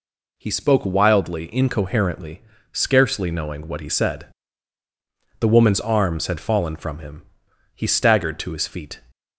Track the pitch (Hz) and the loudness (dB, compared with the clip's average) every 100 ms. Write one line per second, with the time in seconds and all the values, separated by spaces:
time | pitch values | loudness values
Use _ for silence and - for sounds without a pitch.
0 | _ _ _ _ 110 - - 135 95 95 | _ _ _ _ -8 -4 2 2 2 2
1 | 104 107 85 85 82 127 131 - 95 117 | 4 4 2 -6 -4 -2 0 0 0 0
2 | 95 - 78 78 _ _ _ - - 131 | 0 -2 -10 -14 _ _ _ -6 2 4
3 | 131 - 87 82 76 73 80 80 73 - | 2 0 -2 -2 -4 -8 -8 -8 -6 -2
4 | 104 76 - _ _ _ _ _ _ _ | -2 -4 -14 _ _ _ _ _ _ _
5 | _ _ _ _ 113 117 113 95 113 110 | _ _ _ _ 4 6 6 4 0 0
6 | 92 80 - 82 - 110 82 78 - 78 | 2 -2 -4 -6 0 0 0 -6 -8 -10
7 | 73 76 - _ _ _ _ _ 107 - | -12 -16 -20 _ _ _ _ _ -4 0
8 | 117 110 85 78 - 80 - 90 73 - | 2 2 0 -6 -10 -8 -8 -8 -12 -16
9 | _ _ _ | _ _ _